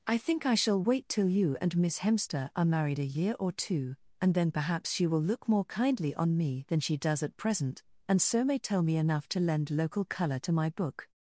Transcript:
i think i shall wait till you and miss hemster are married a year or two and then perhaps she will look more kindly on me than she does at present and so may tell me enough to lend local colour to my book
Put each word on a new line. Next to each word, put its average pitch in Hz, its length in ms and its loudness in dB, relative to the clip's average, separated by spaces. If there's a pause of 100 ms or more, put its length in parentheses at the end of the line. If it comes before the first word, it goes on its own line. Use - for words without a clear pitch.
i 233 100 2
think 330 280 -2
i 247 100 4
shall 202 260 2
wait 247 280 0
till 196 200 2
you 180 340 2
and 175 160 0
miss 170 220 0
hemster 190 580 -2
are 175 80 2
married 151 360 2
a 143 60 -2
year 165 320 -2
or 185 140 -2
two 135 440 -4 (240)
and 185 140 4
then 170 180 2
perhaps 156 400 -4
she 175 140 0
will 160 160 2
look 196 260 -2
more 208 160 2
kindly 220 500 -2
on 165 220 0
me 139 320 -2
than 160 120 0
she - 160 -2
does 151 260 -2
at 151 140 -6
present 143 460 -4 (260)
and 190 120 4
so 233 240 0
may 277 140 0
tell 196 240 0
me 160 140 2
enough 156 340 0
to 170 100 -2
lend 156 300 0
local 160 340 -2
colour 147 360 -2
to - 120 -2
my 160 180 2
book - 380 -6 (160)